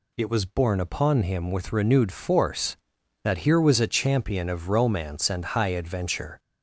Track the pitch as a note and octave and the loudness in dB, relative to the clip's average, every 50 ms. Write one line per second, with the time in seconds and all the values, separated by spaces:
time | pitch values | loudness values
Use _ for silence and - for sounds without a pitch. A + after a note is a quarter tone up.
0 | _ _ _ - A2+ G#2 A#2 A2 F#2+ F#2 _ - C3 A#2 G2+ F#2+ F2+ - - - | _ _ _ -6 -4 0 0 -2 -2 -2 _ 0 2 2 2 0 0 -4 -2 0
1 | C#3+ D3+ D3 B2+ F#2+ F2 F#2 F2+ E2+ F2+ F#2+ F#2+ - - A2 A2 G#2 A2 C3 C#3 | 2 2 2 2 0 0 -2 -2 -2 -2 -2 -4 -4 -2 -2 0 2 4 4 4
2 | A#2 F#2+ - - - - F3+ F3 G#2+ D2 C#2 - - - - _ _ _ _ _ | 4 2 -2 -10 -4 0 2 2 2 0 -2 -6 -8 -8 -8 _ _ _ _ _
3 | _ _ _ _ _ G#2+ F#2+ D#2+ E2+ D3 D#3+ E3+ D#3+ D3+ C3 A2 A#2 G#2+ - - | _ _ _ _ _ -4 -4 0 2 2 4 6 6 4 4 4 2 0 0 -2
4 | - C3+ C3+ C3 - - G#2 F#2 F2 F2 F2+ E2+ E2 F2+ G2+ A2+ B2 A#2 G#2 F2 | 0 0 0 0 0 -2 -4 -2 -2 -2 -4 -4 -2 0 2 2 4 2 2 -2
5 | D#2 D2+ D#2 D2+ - - F#2+ F2+ F2 - - A#2+ G#2+ F#2+ F2+ F2 E2 E2 F#2+ F2+ | -4 -6 -6 -4 -4 -2 -2 -2 -4 -4 -2 0 0 0 -2 -4 -4 -6 -6 -6
6 | F2+ - - - - D#2 - - _ _ _ _ | -4 -4 -4 -6 -8 -12 -12 -18 _ _ _ _